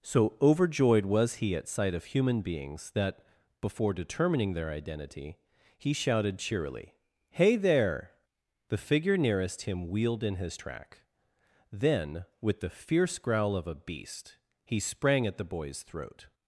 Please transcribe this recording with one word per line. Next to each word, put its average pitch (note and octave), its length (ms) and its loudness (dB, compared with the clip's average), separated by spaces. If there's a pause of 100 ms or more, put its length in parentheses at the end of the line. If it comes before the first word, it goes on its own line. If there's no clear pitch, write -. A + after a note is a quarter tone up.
So - 380 2
overjoyed C#3+ 640 6
was G#2+ 300 2
he G2 200 -2
at D#2 120 -6
sight G2 260 -2
of E2+ 120 -6
human B2+ 360 0
beings D#2 500 -8
that, G2 340 -2 (340)
before G#2 340 0
determining G#2+ 600 0
their E2 180 -4
identity, D2+ 680 -10 (400)
he C#3+ 160 -4
shouted G#2 460 0
cheerily: C#2 580 -6 (320)
"Hey, G#3 260 4
there!" C#3 580 2 (560)
The G#2+ 100 -2
figure E3 380 2
nearest G2+ 460 0
him F2+ 240 -4
wheeled A2 360 0
in G2 140 -2
his F2+ 200 -6
track. - 480 -14 (680)
Then, F#2 560 -2 (140)
with G#2+ 220 -2
the F2 80 -4
fierce - 500 -2
growl G#2+ 380 0
of E2+ 100 -4
a E2 80 -6
beast, - 640 -14 (280)
he A2+ 140 -2
sprang C#3 480 2
at F#2+ 100 -4
the G2 80 -6
boy's D#2+ 380 -8
throat. - 460 -12 (200)